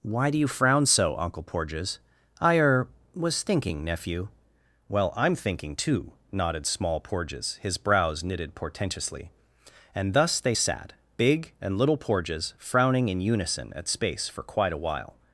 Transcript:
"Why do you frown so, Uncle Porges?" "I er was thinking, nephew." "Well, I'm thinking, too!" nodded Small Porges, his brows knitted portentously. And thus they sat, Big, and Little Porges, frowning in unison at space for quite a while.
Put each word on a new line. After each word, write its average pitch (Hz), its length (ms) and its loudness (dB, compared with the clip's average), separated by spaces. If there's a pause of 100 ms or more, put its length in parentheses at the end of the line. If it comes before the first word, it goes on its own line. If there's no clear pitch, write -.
"Why 123 280 0
do 151 60 0
you 147 100 4
frown 135 400 4
so, 87 300 4
Uncle 82 260 -4
Porges?" 80 560 -4 (400)
"I 170 180 4
er 131 300 4 (260)
was 170 300 -2
thinking, 90 400 0
nephew." 85 460 -4 (600)
"Well, 101 260 0
I'm 156 200 2
thinking, 76 400 -4
too!" - 380 -2 (180)
nodded 82 340 -2
Small 82 360 -2
Porges, 85 600 -6
his 92 140 -2
brows 85 480 2
knitted 85 300 -6
portentously. 80 760 -6 (640)
And 98 200 -2
thus 156 260 4
they 120 160 0
sat, - 400 -2 (220)
Big, 151 440 2
and 98 200 -2
Little 143 180 4
Porges, 85 600 -2
frowning 127 500 2
in 92 140 0
unison 92 520 -2
at 80 140 -8
space - 400 -4
for - 160 -10
quite 95 300 0
a 78 100 -6
while. 76 320 -4 (180)